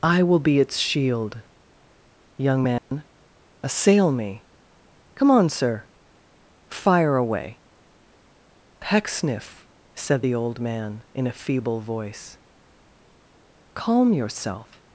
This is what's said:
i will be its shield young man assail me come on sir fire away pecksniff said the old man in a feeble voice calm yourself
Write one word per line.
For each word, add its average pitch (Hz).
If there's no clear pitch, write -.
i 175
will 175
be 143
its 135
shield 113
young 131
man 131
assail 196
me 107
come 277
on 220
sir 117
fire 165
away 113
pecksniff -
said 135
the 127
old 117
man 110
in 131
a -
feeble 120
voice 110
calm 240
yourself 113